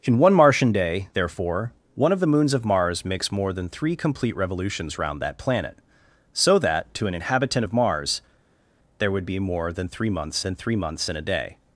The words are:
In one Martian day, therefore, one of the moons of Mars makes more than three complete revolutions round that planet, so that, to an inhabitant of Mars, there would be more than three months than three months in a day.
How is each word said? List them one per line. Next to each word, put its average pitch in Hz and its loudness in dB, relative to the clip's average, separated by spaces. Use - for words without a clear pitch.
In 117 4
one 180 6
Martian 143 6
day, 92 0
therefore, 90 -2
one 143 2
of 196 2
the 165 2
moons 147 4
of 120 -2
Mars 90 2
makes 95 -4
more 98 -2
than 90 -4
three 160 -4
complete 139 -2
revolutions 92 -4
round 73 -4
that 71 -6
planet, 113 -4
so 190 4
that, 82 0
to 110 -4
an 95 -2
inhabitant 127 -2
of 101 -4
Mars, 87 0
there 104 2
would 95 -2
be 95 -4
more 87 -2
than 90 -4
three 110 -4
months 78 -4
than 92 -4
three 117 -2
months 80 -4
in 82 -4
a 78 -6
day. 73 -4